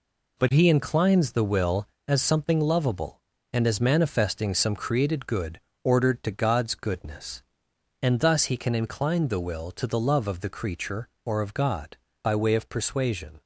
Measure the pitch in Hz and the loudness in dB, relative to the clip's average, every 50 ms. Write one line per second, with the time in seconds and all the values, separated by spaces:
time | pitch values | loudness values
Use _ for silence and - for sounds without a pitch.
0 | _ _ _ _ _ _ _ _ - 123 135 156 175 175 160 139 - - - 156 | _ _ _ _ _ _ _ _ 2 4 6 6 6 6 6 4 2 0 0 2
1 | 180 190 196 185 156 120 - 120 110 101 101 95 90 87 90 101 104 _ _ _ | 4 4 4 4 2 2 0 0 0 2 2 2 2 2 0 -2 -2 _ _ _
2 | _ - 143 135 - - 156 160 147 - 165 156 151 151 160 170 151 127 101 87 | _ -2 -2 0 2 0 0 0 2 0 0 2 2 2 0 0 0 -2 -2 -2
3 | 80 69 - _ _ _ _ _ _ _ - 120 117 117 107 104 117 123 143 165 | -6 -8 -8 _ _ _ _ _ _ _ -2 0 2 2 2 2 2 2 4 2
4 | 170 - - - 107 95 - - 110 101 92 - - 110 101 - - - 117 123 | 2 2 2 0 0 0 -2 -4 -4 -2 -2 0 0 -2 -2 -4 -4 -2 0 0
5 | 139 147 160 143 - - 117 98 85 82 80 - _ _ _ _ _ 131 123 127 | 2 0 -2 -4 -4 -4 -4 -4 -4 -6 -10 -14 _ _ _ _ _ 2 4 4
6 | 127 127 127 - - 113 98 - 113 110 117 123 123 113 - _ - 110 98 - | 4 2 0 0 -4 -6 -4 0 0 2 2 2 0 -2 -8 _ -4 -4 -4 -4
7 | - 80 73 - - - - - _ _ _ _ _ _ _ _ _ _ _ _ | -6 -14 -14 -12 -12 -14 -14 -16 _ _ _ _ _ _ _ _ _ _ _ _
8 | - 127 123 117 151 160 165 147 - - 131 120 - 123 117 113 113 110 - - | 0 0 0 2 2 2 2 2 0 -2 -2 -2 -2 -2 -2 -2 -2 -4 -4 -4
9 | 143 151 170 175 160 123 107 90 87 87 82 80 82 87 - - - 113 123 117 | -2 -2 0 0 0 0 -2 -2 -4 -4 -6 -6 -8 -10 -6 -6 -4 -2 -2 -2
10 | 113 127 147 143 110 101 92 90 - 95 - - - 104 87 - - - 95 107 | 0 0 0 0 0 -2 -4 -4 -6 -8 -6 -6 -6 -6 -4 -6 -6 -8 -6 -8
11 | 127 _ _ _ _ 120 107 107 107 101 - - 139 139 104 76 73 - - _ | -8 _ _ _ _ -4 -2 -2 -4 -4 -2 -2 -2 -2 -2 -4 -8 -12 -18 _
12 | _ _ _ _ - 110 107 107 107 110 110 110 - _ - 117 - - - 135 | _ _ _ _ -2 0 0 2 2 2 2 0 0 _ -6 -6 -6 -4 -2 -2
13 | 131 123 107 87 82 76 71 78 _ | -2 -2 -2 -4 -8 -14 -16 -20 _